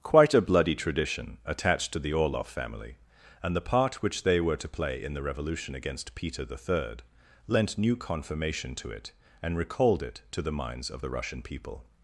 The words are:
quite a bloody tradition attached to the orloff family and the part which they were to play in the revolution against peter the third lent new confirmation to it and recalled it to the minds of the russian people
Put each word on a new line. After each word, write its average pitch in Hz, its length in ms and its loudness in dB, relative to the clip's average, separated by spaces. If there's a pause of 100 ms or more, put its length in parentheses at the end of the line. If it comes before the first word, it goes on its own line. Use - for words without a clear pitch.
quite 151 300 8
a 120 80 10
bloody 87 340 6
tradition - 680 -2
attached - 480 0
to 85 60 -2
the 73 120 -2
orloff 76 360 0
family 57 480 -10 (480)
and 90 120 -2
the 87 60 0
part 127 400 0
which - 220 -2
they 90 180 6
were 82 160 2
to - 100 -10
play 69 360 -4
in 73 100 -6
the 71 80 -4
revolution 71 540 -4
against 65 400 -8
peter 76 280 -6
the 65 140 -8
third 67 460 -4 (440)
lent 110 300 2
new 113 180 2
confirmation 78 800 -4
to - 140 -10
it 53 220 -12 (300)
and 85 160 -2
recalled 101 460 2
it - 180 -10 (100)
to - 100 -4
the 78 100 -2
minds 64 380 -6
of 64 120 -10
the 69 100 -6
russian 62 320 -6
people - 420 -12 (200)